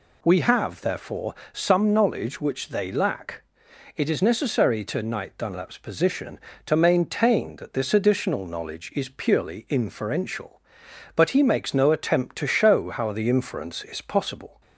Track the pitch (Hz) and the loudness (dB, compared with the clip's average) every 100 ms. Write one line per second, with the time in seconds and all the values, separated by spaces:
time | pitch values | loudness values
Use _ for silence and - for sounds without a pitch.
0 | _ _ 165 180 135 240 101 90 110 90 | _ _ 4 4 4 2 0 -4 -4 -4
1 | - 98 101 - - - - 190 214 208 | -6 -6 -6 -10 -18 -12 2 2 4 2
2 | 202 - 113 - 147 131 - 113 92 117 | 2 0 -6 -4 -6 -6 -8 -6 -4 -2
3 | 196 - - - _ _ _ - - - | -2 -4 -12 -18 _ _ _ -20 -14 -4
4 | 147 147 214 233 254 - 160 110 101 127 | -2 2 2 2 -2 2 2 0 -4 -6
5 | 110 113 95 - 107 92 90 - - 98 | -4 -6 -8 -8 -8 -6 -12 -14 -14 -2
6 | 175 - - - - - - 160 170 175 | -2 -2 -12 -14 -18 -20 -2 2 4 4
7 | 170 - 240 190 80 78 - - 131 208 | 0 2 2 2 -2 -12 -6 -4 2 4
8 | 196 202 - 123 92 85 80 82 - 143 | 4 2 -2 -2 -4 -6 -6 -8 -8 -6
9 | 131 - - 170 85 90 - 139 104 - | -6 -4 0 2 0 -10 -4 -2 -2 -4
10 | 107 147 180 - - _ _ _ - - | -4 -4 -4 -10 -12 _ _ _ -20 -20
11 | - - 160 269 277 123 - 135 139 156 | -6 2 4 4 4 2 0 2 4 2
12 | - 147 127 - 143 - 220 156 90 107 | 2 0 0 -6 -4 4 4 4 0 -4
13 | 110 104 110 127 - 76 82 - - - | -4 -2 2 2 0 -8 -8 -10 -12 -16
14 | - 202 - - - _ _ | -2 -2 -2 -12 -16 _ _